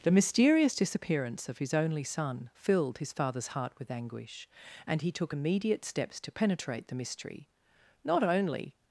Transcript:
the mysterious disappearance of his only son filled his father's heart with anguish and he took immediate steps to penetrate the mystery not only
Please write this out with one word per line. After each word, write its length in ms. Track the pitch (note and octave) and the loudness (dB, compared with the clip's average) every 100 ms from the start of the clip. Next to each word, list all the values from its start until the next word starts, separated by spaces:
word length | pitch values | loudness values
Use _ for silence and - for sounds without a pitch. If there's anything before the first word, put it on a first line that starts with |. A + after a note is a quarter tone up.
the 80 | - | 6
mysterious 640 | F#3+ G3 - C4+ D#4+ D4 | 6 6 6 6 6 4
disappearance 720 | - F#3+ - - D3+ B2 A2+ - | 2 -2 -2 0 0 0 -6 -8
of 120 | B2 | -6
his 160 | C3+ | 0
only 280 | D#3 D#3+ D#3 | 2 2 -2
son 460 | C3+ - D3 B2 B2 | -4 -4 -4 -4 -10
filled 440 | _ - F#3+ C3+ - | _ 2 4 2 -2
his 140 | C#3+ | -8
father's 360 | - C3+ B2 - | -2 -2 -2 -6
heart 260 | C3+ B2 _ | -4 -6 _
with 140 | C3 | -10
anguish 560 | A#2+ A#2 A#2 A2+ - - - - - - | -8 -8 -10 -12 -16 -18 -20 -20 -16 -4
and 140 | D#3 | -2
he 100 | E3+ | -2
took 240 | - E3 | -2 -4
immediate 500 | D3 D3 G3 A3 G#3+ | -2 0 0 0 -2
steps 380 | - - - - | -2 -4 -4 -8
to 100 | - | -14
penetrate 580 | - A3 F3+ - A2+ - | 0 0 0 -4 -8 -6
the 60 | |
mystery 540 | B2+ B2 - - - - _ _ _ _ _ | -8 -6 -10 -12 -14 -18 _ _ _ _ _
not 180 | C#4+ E4+ | 0 2
only 540 | G3 F3+ F#3+ C3 - _ _ | 4 2 0 -2 -8 _ _